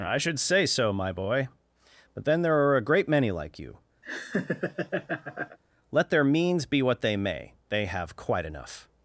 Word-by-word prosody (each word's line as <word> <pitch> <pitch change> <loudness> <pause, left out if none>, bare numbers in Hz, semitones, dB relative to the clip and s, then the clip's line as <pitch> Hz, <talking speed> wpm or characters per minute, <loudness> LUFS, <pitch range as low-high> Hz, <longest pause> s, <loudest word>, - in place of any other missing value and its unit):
"I - - -1
should 150 -1 -1
say 185 +7 +4
so, 110 -6 +2
my 95 -1 -3
boy. 100 +9 -2 0.7
But - - -12
then 155 +3 +3
there 160 -2 +3
are 140 -1 +5
a 130 - 0
great 170 +6 +3
many 145 -8 +3
like 85 - -9
you. - - -15 2.1
Let - - +2
their 145 - +4
means 165 +2 +2
be 140 +1 +1
what 125 -1 +1
they 105 -2 +1
may, 100 0 -5
they 105 0 -1
have 90 -2 -7
quite - - -3
enough. - - -13
135 Hz, 170 wpm, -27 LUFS, 105-155 Hz, 2.1 s, are